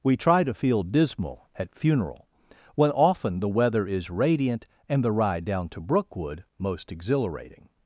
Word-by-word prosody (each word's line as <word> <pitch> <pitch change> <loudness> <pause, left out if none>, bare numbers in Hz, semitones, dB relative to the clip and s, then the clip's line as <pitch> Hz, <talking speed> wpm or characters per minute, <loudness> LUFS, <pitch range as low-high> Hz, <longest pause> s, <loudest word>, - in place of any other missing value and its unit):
We 130 -1 +4
try 170 +5 +5
to - - -3
feel 120 -7 +1
dismal 110 - -1
at - - -8
funeral, 140 - 0 0.5
when 150 0 +5
often 140 - +3
the 105 +1 -1
weather 115 0 +2
is 95 -2 -4
radiant 130 - +1 0.2
and 140 -3 +2
the 115 - +2
ride 100 -6 0
down 90 -3 -3
to - - -13
Brookwood 90 - -2
most 95 -2 -6
exhilarating. 105 - -4
110 Hz, 160 wpm, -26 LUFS, 95-140 Hz, 0.5 s, try